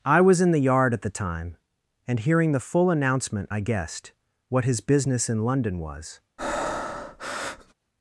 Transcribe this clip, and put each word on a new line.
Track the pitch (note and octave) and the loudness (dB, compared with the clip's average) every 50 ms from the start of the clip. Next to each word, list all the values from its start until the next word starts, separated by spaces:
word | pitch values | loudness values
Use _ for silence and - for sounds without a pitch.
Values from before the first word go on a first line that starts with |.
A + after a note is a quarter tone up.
| _ | _
I | C3+ D3 E3+ | 4 4 6
was | F#3 F#3+ F#3 E3+ | 8 6 6 6
in | F#3 F3 | 4 4
the | E3 D3+ | 4 4
yard | C3 C3 B2+ C3 C3 B2+ A#2 | 4 4 4 4 4 2 2
at | G#2+ - | 0 -4
the | G#2 | -6
time, | - - G#2+ F2 E2 E2 E2 F2 E2 _ _ _ _ _ _ _ _ _ _ | -4 -4 -4 -4 -4 -6 -8 -10 -12 _ _ _ _ _ _ _ _ _ _
and | - B2 A2+ | -4 -4 -2
hearing | G#2 D3+ E3 E3 E3 D#3+ C#3+ | 0 2 2 2 4 2 0
the | B2+ | 0
full | - - - F3 F3+ F#3 | -2 0 0 2 2 4
announcement | E3+ D3+ C#3 C3 C3 C3 - - A2 G2+ F#2+ - | 2 2 2 0 0 0 -2 -4 -6 -6 -4 -4
I | G2+ G#2+ | -6 -4
guessed | G2+ A2 A#2 G2 E2 D#2+ - - - - _ _ _ _ _ _ _ | -2 -2 -2 -2 -4 -6 -10 -16 -16 -20 _ _ _ _ _ _ _
what | _ B2+ C3 A#2 | _ -2 -2 0
his | C3+ B2 G#2+ | 0 -2 -2
business | - - C#3 D3 C3 C#3+ B2+ A#2 - - | 0 0 0 2 2 0 -2 -2 -2 -2
in | A#2 A2 G#2+ | -2 -2 0
London | A#2+ C3 C#3 A#2 G#2 F2+ | 0 0 0 -2 -2 -4
was. | F2 D#2+ D#2 C#2+ D2 D#2 - - _ _ _ _ - - - - - - - - - - - - - - - - - - - - - - - - - - _ _ _ _ _ _ _ | -6 -8 -10 -12 -14 -16 -18 -20 _ _ _ _ -10 -8 -6 -6 -6 -6 -6 -8 -8 -10 -10 -12 -12 -14 -16 -16 -14 -14 -10 -10 -8 -10 -10 -12 -14 -20 _ _ _ _ _ _ _